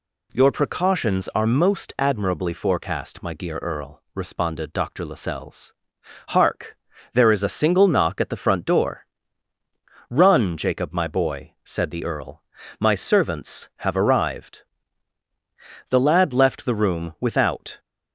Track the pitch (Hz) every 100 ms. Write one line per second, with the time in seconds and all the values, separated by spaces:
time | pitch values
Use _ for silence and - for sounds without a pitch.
0 | _ _ _ 117 135 - 143 - 185 190
1 | 113 95 - 104 110 131 180 196 - -
2 | 139 117 95 85 90 85 101 90 - 78
3 | 65 - 87 80 85 78 85 76 69 -
4 | _ - 92 - 85 80 76 - 80 -
5 | 80 78 - 71 - - - _ _ _
6 | - - - 185 156 - - _ _ -
7 | - 120 117 104 95 - 156 175 196 120
8 | 85 - 117 113 - 95 120 170 80 -
9 | _ _ _ _ _ _ _ _ _ -
10 | _ 120 190 165 98 82 98 85 87 85
11 | 80 92 82 71 69 _ - - 82 82
12 | 85 76 71 76 _ - - - 110 104
13 | - 208 113 80 - - - _ 98 90
14 | 107 127 78 65 - - _ _ _ _
15 | _ _ _ _ _ _ - - _ 127
16 | 139 170 175 123 131 - - 110 104 85
17 | 85 - 123 135 104 73 - - _ _
18 | _